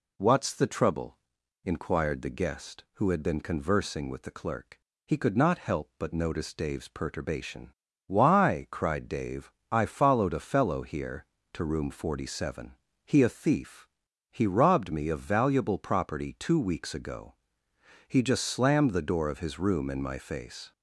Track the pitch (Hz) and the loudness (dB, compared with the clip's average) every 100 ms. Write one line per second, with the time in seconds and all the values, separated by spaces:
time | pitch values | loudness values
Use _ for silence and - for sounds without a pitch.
0 | _ _ 98 131 - - 131 - 113 71 | _ _ 4 4 2 -2 -2 2 2 2
1 | 60 _ _ _ _ _ 95 85 - 87 | -10 _ _ _ _ _ -4 -4 0 0
2 | 76 69 67 62 85 73 - - _ _ | 2 -2 -6 -4 -4 -4 -14 -18 _ _
3 | 101 87 78 76 - 80 71 101 - - | 0 2 0 -2 -2 -4 2 2 2 -6
4 | 69 65 - - 87 65 - - _ _ | -6 -8 -12 -8 -8 -8 -10 -20 _ _
5 | _ 156 123 98 160 175 - 85 - _ | _ 0 2 4 2 2 -2 -2 -2 _
6 | 80 82 82 73 - - 78 67 - - | -4 -2 -2 -2 -6 -6 -4 -4 -10 -6
7 | 78 - 69 73 - 57 60 _ _ _ | -6 -4 -6 -6 -6 -14 -16 _ _ _
8 | - 95 139 196 175 78 67 - 87 76 | -2 4 6 6 4 0 -6 -4 -2 -2
9 | 62 71 64 67 - _ _ 117 101 - | -4 -6 -4 -8 -10 _ _ 0 0 2
10 | 139 127 95 80 - 143 113 67 65 76 | 4 4 2 0 0 0 2 -2 -4 -6
11 | 64 65 _ _ _ - 80 78 71 - | -6 -10 _ _ _ -6 -2 0 -2 -4
12 | 85 71 67 - 73 62 60 - _ _ | -4 -4 -6 -6 -6 -6 -16 -20 _ _
13 | - 151 120 - 170 101 - - - _ | 2 4 4 2 0 0 -2 -20 -20 _
14 | _ _ _ - 107 92 160 180 95 78 | _ _ _ -2 0 4 4 4 0 -4
15 | 76 76 67 104 135 135 104 92 - 98 | -2 -4 0 2 4 2 0 -4 0 -2
16 | - 73 71 - - 165 98 78 - 76 | 0 -4 -6 -6 0 2 2 -2 -4 -8
17 | 62 58 53 _ _ _ _ _ _ - | -8 -10 -12 _ _ _ _ _ _ -20
18 | _ 131 117 117 - - 131 147 143 90 | _ 0 2 0 0 2 4 6 4 2
19 | 76 85 76 71 82 73 98 87 67 67 | 0 0 0 -2 -6 0 2 2 0 -2
20 | 67 65 - 71 60 - - _ | -4 -6 -8 -8 -8 -16 -18 _